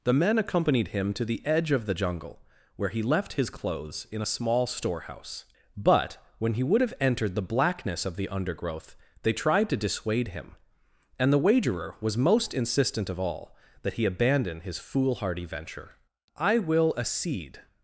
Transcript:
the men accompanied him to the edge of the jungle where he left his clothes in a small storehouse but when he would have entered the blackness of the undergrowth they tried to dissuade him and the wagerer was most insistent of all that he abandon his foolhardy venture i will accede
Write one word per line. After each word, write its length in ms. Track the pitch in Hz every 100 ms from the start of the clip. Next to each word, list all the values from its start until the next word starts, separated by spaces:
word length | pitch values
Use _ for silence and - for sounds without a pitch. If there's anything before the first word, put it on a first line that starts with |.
the 100 | -
men 260 | 131 180 226
accompanied 500 | 214 175 156 127 104
him 240 | 101 98
to 120 | 104
the 200 | 113 117
edge 260 | 143 160 160
of 140 | 135
the 80 | 107
jungle 480 | 90 92 87 78 - - _ _
where 140 | - 98
he 140 | 110
left 300 | 110 165 202
his 180 | - 123
clothes 560 | - 98 78 78 - -
in 100 | 107
a 60 | 107
small 400 | - 117 123 123
storehouse 760 | - 113 82 - - - - - _ _ -
but 420 | 113 131 65 - - _
when 160 | 113
he 100 | 110
would 160 | 131 226
have 140 | 262 -
entered 360 | 135 120 107 92
the 60 |
blackness 640 | 92 113 156 180 104 87 95
of 100 | 87
the 120 | 98
undergrowth 680 | 98 90 82 85 78 - - - _
they 120 | 110
tried 340 | 110 156 175 214
to 80 | 110
dissuade 520 | 104 - 110 113 117
him 280 | 85 - - _ _ _ _ _ -
and 160 | 131
the 60 | 143
wagerer 560 | 170 254 170 87 87 -
was 160 | 110 107
most 380 | 143 233 -
insistent 560 | - 117 - 131 110 98
of 100 | 87
all 340 | 90 78 - - - -
that 180 | 101 -
he 60 | 104
abandon 540 | 92 120 139 98 80
his 180 | 87 85
foolhardy 680 | - 139 131 123 98 87
venture 520 | 85 80 80 - - - _ _ _
i 260 | - 170 233
will 340 | 165 160 160 139
accede 640 | 120 - 175 113 69 - _ _